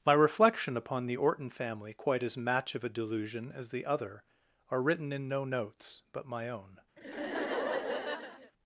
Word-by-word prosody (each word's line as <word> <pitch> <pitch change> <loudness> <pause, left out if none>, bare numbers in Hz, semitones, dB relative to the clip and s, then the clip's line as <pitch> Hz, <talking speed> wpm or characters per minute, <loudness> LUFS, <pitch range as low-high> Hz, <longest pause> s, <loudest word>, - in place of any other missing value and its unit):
My 145 - +10
reflection 155 - +7
upon 125 +2 -2
the 125 0 -1
Orton 135 -1 +2
family 110 -3 -6
quite 125 +3 +1
as 120 -2 0
match 125 +1 +1
of - - -5
a 120 - -1
delusion 115 +2 -4
as 130 -2 -8
the 125 -1 -4
other 145 +1 -2 0.5
are 130 0 +1
written 150 0 +2
in 135 -1 -4
no 135 0 0
notes 125 -5 -5
but - - -8
my 120 0 -5
own. 95 -6 -11
125 Hz, 160 wpm, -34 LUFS, 115-135 Hz, 0.5 s, My